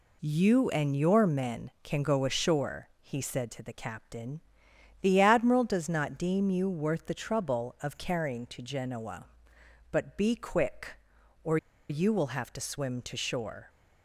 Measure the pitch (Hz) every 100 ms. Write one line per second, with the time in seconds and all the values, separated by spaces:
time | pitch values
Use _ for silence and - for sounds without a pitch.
0 | _ _ 151 151 196 254 247 156 147 139
1 | 156 220 202 143 123 113 117 _ - 147
2 | 143 139 135 - - 151 113 71 - _
3 | - 143 - 135 120 - 117 - 120 110
4 | _ 117 117 151 _ _ _ - - -
5 | 190 190 196 233 240 247 233 190 160 160
6 | 143 135 175 190 196 180 190 170 151 160
7 | - 165 - 220 160 120 120 - 147 -
8 | - 175 156 117 123 - 123 139 127 120
9 | 110 92 - - - - - - - 156
10 | 143 - 208 240 - 175 135 - - -
11 | _ _ _ _ 160 160 _ _ - 147
12 | 196 214 139 131 117 - - - 135 123
13 | - 127 - 131 107 - - _ _ _